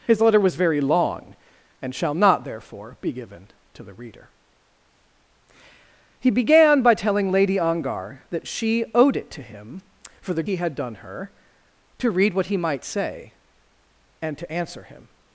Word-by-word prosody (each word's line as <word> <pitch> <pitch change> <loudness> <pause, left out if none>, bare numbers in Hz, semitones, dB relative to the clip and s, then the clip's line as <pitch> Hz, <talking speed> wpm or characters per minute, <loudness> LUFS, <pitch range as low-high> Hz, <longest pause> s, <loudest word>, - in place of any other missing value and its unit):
His 225 -2 +3
letter 225 -1 +6
was 190 -3 +1
very 165 -5 +1
long, 150 +5 -1 0.5
and 130 0 -8
shall 145 - -2
not, 195 +5 +4
therefore, - - -13
be - - -3
given - - -15 0.2
to - - -17
the - - -18
reader. - - -18 1.9
He 255 - +3
began 295 +4 +6
by 240 -1 +6
telling 205 -2 -1
Lady 195 0 +2
Ongar 140 - -4
that 170 - -7
she 225 0 -1
owed 255 +3 +5
it - - -7
to 145 - -12
him 115 - -16 0.4
for 185 - -5
the 165 -1 -3
he 195 +1 -3
had 170 -4 -4
done 125 -6 -7
her, 190 - -13 0.7
to 245 -2 0
read 195 +1 +2
what 185 0 -1
he 200 0 -2
might 160 -7 -3
say, - - -6 0.9
and 155 -3 -6
to 170 +1 -12
answer 170 0 -6
him. - - -22
185 Hz, 165 wpm, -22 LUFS, 155-215 Hz, 1.9 s, letter